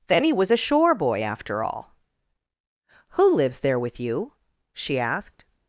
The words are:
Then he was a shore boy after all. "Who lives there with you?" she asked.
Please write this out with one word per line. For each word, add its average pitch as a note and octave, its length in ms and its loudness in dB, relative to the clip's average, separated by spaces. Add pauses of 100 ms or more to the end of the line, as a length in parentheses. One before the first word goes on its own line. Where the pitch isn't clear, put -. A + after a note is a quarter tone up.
Then E3+ 160 2
he D#4 100 2
was F#3+ 180 0
a A#3 60 4
shore D#4 380 2
boy B2 260 0
after G#2+ 420 -2
all. - 340 -8 (1120)
"Who F#4 240 4
lives C3+ 260 0
there C3 200 0
with A#2+ 200 -6
you?" B2 340 -4 (400)
she - 240 -4
asked. B2+ 460 -6 (240)